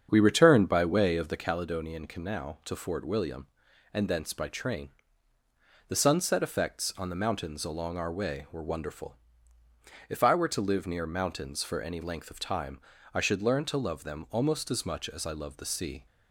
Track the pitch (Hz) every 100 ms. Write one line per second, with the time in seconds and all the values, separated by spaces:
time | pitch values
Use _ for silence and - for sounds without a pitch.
0 | - 110 104 - 165 131 92 87 87 98
1 | 95 82 76 80 - 85 80 80 80 80
2 | 76 87 87 104 71 76 - 90 - 78
3 | 73 107 80 64 69 _ _ _ _ 104
4 | 98 85 78 - 78 - 131 92 69 _
5 | _ _ _ _ _ _ _ - _ -
6 | 143 165 - 180 160 - 80 - - -
7 | 92 90 110 98 82 76 85 80 85 87
8 | 85 85 95 71 76 82 80 82 76 -
9 | - - _ _ - - _ _ - -
10 | - 117 123 170 165 - 101 98 90 85
11 | 80 87 92 80 71 71 - 87 82 85
12 | 85 82 - - - 92 69 67 - -
13 | - 92 - 101 107 135 151 143 107 78
14 | 78 73 - 113 147 147 - 123 92 76
15 | - 76 82 78 73 - - - 82 65
16 | _ _ _